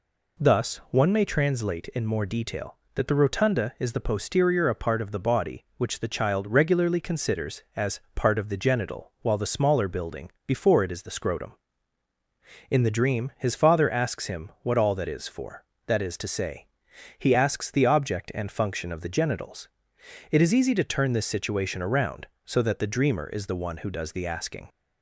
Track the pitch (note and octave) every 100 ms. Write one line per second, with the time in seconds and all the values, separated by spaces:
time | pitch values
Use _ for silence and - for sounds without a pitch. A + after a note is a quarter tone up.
0 | _ _ _ _ C#3 G#2 - - - B2+
1 | D#3 G#3+ G3+ - C#3+ B2+ G#2+ E2+ - B2+
2 | A2 A2 G2+ A#2 A2+ - - _ _ -
3 | C3 C#3+ C#3+ - G#3+ E3 A2 - B2 A#2
4 | - G#2 - F#3 F3+ F3+ D3+ A2 A#2 A2+
5 | G#2 G#2 A2 A#2 E2 B1 _ _ A#2+ -
6 | A2+ - G#2+ G2 G2+ B2 D#3+ F3 F3 F3
7 | - E3 - F2+ D2 - _ - G2+ -
8 | _ - A2+ G#2+ G#2 G2 B2+ B2+ E2+ B1
9 | - _ A#2+ G#2 G#2 - C#3 C#3+ G2 F2+
10 | E2+ D2 E2 _ - C3 G3 D#3 F#2 F2
11 | - - G2 E2+ - - _ _ _ _
12 | _ _ _ _ _ - _ B2+ A#2 A2+
13 | C3 B2 B2+ _ B2+ - D#3 E3 C#3 A#2+
14 | B2 - - F2 D#2 _ B2 A#2+ G#2+ F#2+
15 | E2+ C#2+ - - A#1+ - _ _ - G#2+
16 | F#2+ - G2 - F2 C#2 _ _ _ -
17 | - - C3+ B2 C#3 - - C#3 B2 D3+
18 | C#3 F2+ - - G#2 - G#2 - F2 E2+
19 | F2 A#2+ D#3+ G2 - - - _ _ _
20 | - - - D#3 E3 A#3+ C4 A#3+ A#2 -
21 | C3+ A#2 - G2+ - G2+ F#2+ F#2 F2+ C3+
22 | G#2 - - _ - B2+ A2+ G2+ G#2+ A#2+
23 | C#3+ G2 - G#2+ G2+ F#2 F2 E2+ G2+ E2+
24 | D#2+ F#2 F2 E2 - - - _ _ _